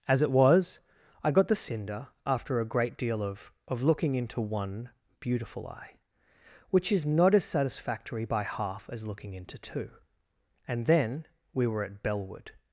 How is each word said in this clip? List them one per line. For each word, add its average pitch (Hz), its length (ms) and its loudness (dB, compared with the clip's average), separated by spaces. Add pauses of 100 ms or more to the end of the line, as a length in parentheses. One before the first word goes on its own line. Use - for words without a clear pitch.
As 135 140 4
it 143 100 2
was, 135 480 6 (440)
I 156 80 2
got 180 160 4
the 220 80 4
cinder, 107 540 -4 (160)
after 127 340 -2
a 113 60 0
great 120 320 -2
deal 113 240 -2
of 98 320 -6 (140)
of 123 160 -4
looking 147 320 2
into 123 260 -2
one 104 500 -4 (300)
beautiful 113 460 -4
eye, - 300 -16 (760)
which 185 220 2
is 175 120 2
not 165 300 4
as 202 100 4
satisfactory 123 800 -4
by 104 200 -2
half 101 460 -6
as 110 160 -8
looking 104 280 -8
into 92 240 -12
two, - 320 -8 (760)
and 120 180 -4
then 147 400 2 (260)
we 123 140 2
were 110 160 0
at 101 200 -8
Bellwood. 98 500 -6 (200)